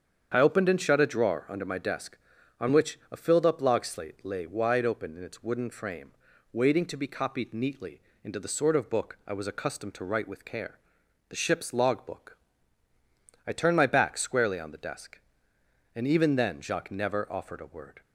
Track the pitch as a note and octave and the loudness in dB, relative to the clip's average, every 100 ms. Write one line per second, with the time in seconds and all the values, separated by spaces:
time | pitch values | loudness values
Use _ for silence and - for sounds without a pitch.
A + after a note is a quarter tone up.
0 | _ _ _ B2 D3 G3 F#3 F3+ - C#3+ | _ _ _ 4 6 6 2 2 2 4
1 | C3+ A2+ A2 D#2 - G2 F#2 F#2 G#2 E2 | 4 2 2 0 -6 -8 -6 -4 -4 -6
2 | - - _ _ _ _ B2 D3 D3+ - | -10 -20 _ _ _ _ 4 4 4 -10
3 | _ - - E3+ E3 D#3+ C3+ A#2 - - | _ -8 4 4 4 2 2 2 0 -10
4 | D#2+ - F#2+ F#2+ E2 G2+ A2+ B2 A#2+ G#2 | -12 -12 -8 -6 -4 -2 2 2 0 -2
5 | E2+ E2 F2+ - A2 A#2+ A#2+ - G#2 E2 | -8 -10 -14 -10 -6 -4 -6 -8 -10 -10
6 | C#2 _ _ _ _ A2+ C3 D#3 E3+ C#3 | -14 _ _ _ _ 2 2 2 -2 -6
7 | C#3 - C3+ C#3 A2 A2 C3 C#3 F2+ C#2+ | -8 -4 -4 -4 -6 -4 -4 -4 -12 -14
8 | _ _ G#2 G#2+ - - D3+ D#3 - A2 | _ _ -10 -8 -6 0 2 2 0 -2
9 | - - - G2+ G2+ - D3 - G#2 - | -2 -14 -10 -6 -6 -4 -6 -6 -12 -10
10 | F#2 G#2+ F#2+ G2 - A#2 F#2+ - _ _ | -4 -4 -4 -14 -10 -10 -10 -14 _ _
11 | _ _ _ - - E3 - A#2+ B2+ A2+ | _ _ _ -6 -2 -2 -2 2 2 2
12 | - - - - _ _ _ _ _ _ | -6 -14 -16 -20 _ _ _ _ _ _
13 | _ _ _ _ - A2 E3 E3+ C3+ C#3 | _ _ _ _ -10 0 2 4 4 4
14 | G2 - - B2+ A2+ F#2 D#2 D#2 E2+ - | 2 -2 -2 0 2 -2 -8 -10 -10 -12
15 | - - _ _ _ _ _ _ _ A#2 | -18 -20 _ _ _ _ _ _ _ -4
16 | B2+ D#3+ D#3 C3+ A2+ C#2+ C#2+ F#2 - F#2+ | 2 4 4 4 2 -2 -6 -6 -4 -4
17 | G2+ G#2 - F#2+ - F2 D2+ E2 C#2+ - | -2 -2 -4 -8 -8 -14 -14 -14 -16 -20
18 | _ | _